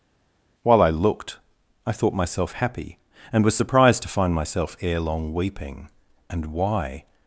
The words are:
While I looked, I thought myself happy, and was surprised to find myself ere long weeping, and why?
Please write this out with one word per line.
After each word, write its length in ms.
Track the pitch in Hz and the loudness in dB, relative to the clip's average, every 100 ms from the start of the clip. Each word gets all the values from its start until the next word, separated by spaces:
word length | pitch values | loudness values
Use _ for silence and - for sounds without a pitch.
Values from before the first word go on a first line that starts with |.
| _ _ _ _ _ _ | _ _ _ _ _ _
While 180 | 120 113 | 4 6
I 80 | 85 | 6
looked, 500 | 78 101 - - - _ _ _ _ | 4 0 0 -10 -18 _ _ _ _
I 60 | - | -8
thought 220 | 110 110 | -2 -2
myself 400 | 98 90 - 87 | 0 -4 -2 -6
happy, 460 | - 123 - 76 - _ _ - | -4 -6 -6 -14 -16 _ _ -2
and 100 | 113 | 2
was 140 | 107 | 2
surprised 480 | - 117 131 131 110 | 2 2 6 6 4
to 60 | - | -2
find 260 | - 90 | -2 0
myself 420 | 82 78 95 82 - | 0 -2 -4 -6 -4
ere 180 | 95 85 | -4 -2
long 340 | 82 80 78 | -2 -4 -4
weeping, 560 | 82 95 - 71 67 73 _ _ _ _ | -4 -4 -6 -12 -12 -18 _ _ _ _
and 180 | 85 78 | -8 -6
why? 580 | 80 98 107 69 69 _ _ | -4 -2 -2 -6 -10 _ _